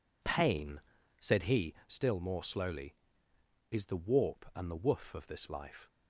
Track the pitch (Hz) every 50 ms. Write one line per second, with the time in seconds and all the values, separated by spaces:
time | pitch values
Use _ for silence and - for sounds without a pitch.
0 | _ _ _ _ _ - - - 170 143 92 73 73 73 71 73 - - _ _
1 | _ _ _ _ - - 113 101 90 92 135 117 87 80 - - - - - -
2 | - 127 107 90 85 92 92 87 - - - 98 90 92 82 71 67 71 - _
3 | _ _ _ _ _ _ _ _ _ _ _ _ _ _ - 107 101 - 98 87
4 | 85 101 127 139 110 80 71 - - - - 92 92 87 85 82 95 143 131 -
5 | - - - 80 - - 80 - - - 80 71 71 - - - - _ _ _
6 | _